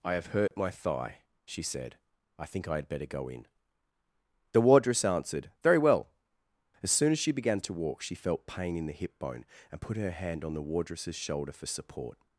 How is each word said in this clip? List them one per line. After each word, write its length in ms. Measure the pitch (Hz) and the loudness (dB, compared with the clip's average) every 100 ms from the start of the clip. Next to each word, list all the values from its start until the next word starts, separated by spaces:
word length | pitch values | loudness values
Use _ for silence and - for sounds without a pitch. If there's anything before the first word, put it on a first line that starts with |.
I 120 | 87 | 0
have 120 | 90 - | -2 0
hurt 300 | 104 104 - | 2 2 0
my 140 | 95 | -4
thigh," 500 | - 87 65 60 - _ _ | -2 -2 -2 -4 -10 _ _
she 160 | - - | -12 -8
said; 360 | 80 67 62 - _ _ _ - | -6 -6 -8 -14 _ _ _ -14
"I 80 | 76 | -6
think 200 | 95 87 | -6 -2
I 100 | 76 | -4
had 120 | 71 | -4
better 160 | 73 | -6
go 240 | 71 71 64 | -6 -6 -8
in." 180 | 62 - _ _ _ _ _ _ _ _ _ _ | -10 -16 _ _ _ _ _ _ _ _ _ _
The 100 | 113 | 6
wardress 440 | 117 139 123 120 | 10 8 8 0
answered," 460 | 101 87 - 76 67 _ | 2 0 -2 -8 -8 _
Very 140 | 165 170 | 4 6
well." 340 | 147 95 - _ _ _ _ _ _ _ | 6 4 0 _ _ _ _ _ _ _
As 100 | 98 | 0
soon 200 | - 147 | 4 4
as 80 | 156 | 2
she 120 | - | 0
began 280 | 139 117 104 | 0 0 0
to 120 | - | -2
walk 280 | 87 80 64 | -4 -4 -4
she 140 | - | -10
felt 320 | 87 90 82 - | -4 -2 -2 -4
pain 320 | - 90 85 | -6 -4 -2
in 80 | 78 | -4
the 120 | 76 | -6
hip 200 | 90 _ | -10 _
bone 260 | 71 60 - - - | -8 -8 -14 -20 -18
and 120 | - | -14
put 160 | - 110 | -8 -4
her 140 | 101 | -4
hand 300 | 82 90 82 | -4 -6 -4
on 120 | 80 | -4
the 140 | 78 73 | -6 -2
wardress's 480 | 85 82 85 - 80 | -2 -2 -6 -8 -8
shoulder 360 | - 73 71 | -6 -4 -6
for 140 | - - | -10 -10
support. 520 | - - - 60 - _ | -10 -10 -12 -12 -14 _